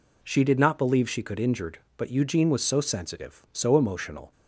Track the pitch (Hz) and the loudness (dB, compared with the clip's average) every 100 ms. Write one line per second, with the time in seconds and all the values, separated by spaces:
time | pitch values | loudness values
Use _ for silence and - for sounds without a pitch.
0 | _ _ - 143 135 131 147 151 127 131 | _ _ -2 0 2 4 4 2 0 2
1 | 117 - - 101 120 117 85 - _ - | 0 -4 -6 -4 -2 -2 -6 -12 _ -10
2 | 117 127 139 165 160 131 - 139 143 98 | -4 -2 0 2 2 2 0 -2 -2 -6
3 | 87 - - - _ - 120 151 113 92 | -8 -12 -14 -16 _ -4 4 4 4 -2
4 | - 73 80 _ | -8 -12 -16 _